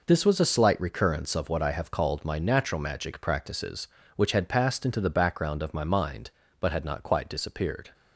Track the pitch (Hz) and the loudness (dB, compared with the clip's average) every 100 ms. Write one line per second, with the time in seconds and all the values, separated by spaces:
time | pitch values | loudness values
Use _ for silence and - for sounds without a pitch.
0 | - 170 202 190 165 - 110 - 87 - | 4 4 4 4 2 6 6 4 -2 2
1 | 95 78 76 82 76 82 73 76 80 - | 2 2 -2 -4 -2 0 0 -2 -4 -2
2 | 76 76 - 76 87 135 - 80 71 69 | -2 -2 -2 -2 2 0 0 -4 -4 -6
3 | - - - 73 - - - - - _ | -8 -6 -4 -4 -4 -8 -8 -8 -12 _
4 | _ - 101 104 87 127 131 - 127 113 | _ 0 2 2 2 0 0 0 -2 0
5 | 92 85 87 - 78 76 78 78 78 98 | 0 2 2 0 -4 -2 -4 -4 0 0
6 | 73 58 - _ _ _ 92 78 76 71 | 0 -6 -14 _ _ _ -2 -2 -4 -8
7 | - 78 - - - - 80 - - _ | 0 0 0 -8 -8 -4 -4 -4 -14 _
8 | _ | _